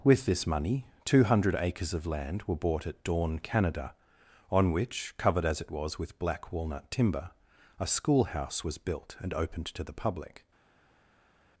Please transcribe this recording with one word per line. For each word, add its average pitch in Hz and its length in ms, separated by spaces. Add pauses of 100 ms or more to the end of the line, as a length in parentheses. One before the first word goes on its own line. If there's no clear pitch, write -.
With 135 220
this 92 220
money 85 400 (180)
two 131 200
hundred 101 300
acres 85 380
of 82 140
land 76 400
were 87 80
bought 80 320
at - 160
Dawn, 85 340
Canada, 85 560 (560)
on 95 220
which, - 460
covered 87 280
as 80 160
it - 80
was 78 300
with 80 180
black 85 340
walnut 80 380
timber, 90 400 (500)
a 95 60
schoolhouse 90 800
was 80 140
built - 420
and 92 140
opened 82 320
to - 180
the - 100
public. - 520 (1160)